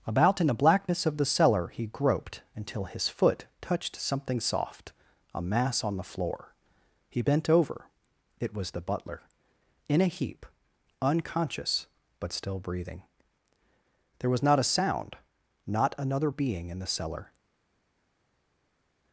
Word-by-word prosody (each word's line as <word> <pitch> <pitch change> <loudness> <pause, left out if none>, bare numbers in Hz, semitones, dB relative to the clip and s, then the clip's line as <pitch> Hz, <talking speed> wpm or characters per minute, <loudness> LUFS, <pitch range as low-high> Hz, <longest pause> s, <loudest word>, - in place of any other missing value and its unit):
About 170 - +5
in 165 - +5
the 130 - +2
blackness 175 - +4
of 155 -2 +1
the 145 - +2
cellar 135 - +5
he 115 - -6
groped 115 - -1
until 105 -1 -6
his - - -1
foot - - +2 0.2
touched 175 0 -2
something 135 -3 -2
soft, - - -3 0.4
a - - -4
mass 120 +8 +1
on 105 -3 -2
the 95 - -6
floor. - - -6 0.5
He 120 - -2
bent 145 +5 +2
over. 165 -2 +3 0.5
It - - -4
was 95 -4 -5
the 85 - -6
butler, - - -6 0.7
in 150 +4 +5
a 190 - +5
heap, 175 - -6 0.6
unconscious, 165 +3 0 0.3
but - - -7
still 95 -1 -4
breathing. 90 +1 -7 1.2
There 125 - 0
was 125 +1 +1
not 145 -1 +6
a 125 - +3
sound, - - 0 0.5
not 110 +7 +1
another 140 +2 0
being 125 - -3
in 90 +2 -8
the 95 - -8
cellar. - - -4
130 Hz, 140 wpm, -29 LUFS, 100-155 Hz, 1.2 s, not